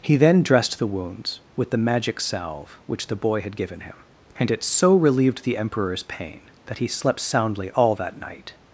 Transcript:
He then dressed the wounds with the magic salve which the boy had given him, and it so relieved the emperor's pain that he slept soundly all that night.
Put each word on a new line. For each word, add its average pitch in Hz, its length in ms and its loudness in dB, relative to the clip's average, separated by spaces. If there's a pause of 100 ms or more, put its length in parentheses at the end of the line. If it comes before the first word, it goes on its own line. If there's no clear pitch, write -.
He 151 120 4
then 165 260 6
dressed - 380 2
the 117 80 0
wounds 95 540 -8 (140)
with 123 140 -4
the 120 80 0
magic 117 420 0
salve 80 680 -8
which - 180 -6
the 110 100 -6
boy 107 260 -2
had 98 140 -10
given 90 280 -8
him, - 240 -20 (320)
and 117 120 2
it 113 140 -2
so 185 320 4
relieved 131 480 4
the 113 140 -2
emperor's 104 460 -4
pain - 400 -14 (240)
that 113 100 -8
he 120 100 -2
slept - 320 -2
soundly 104 520 -2
all 117 240 4
that 90 220 -8
night. - 360 -16 (200)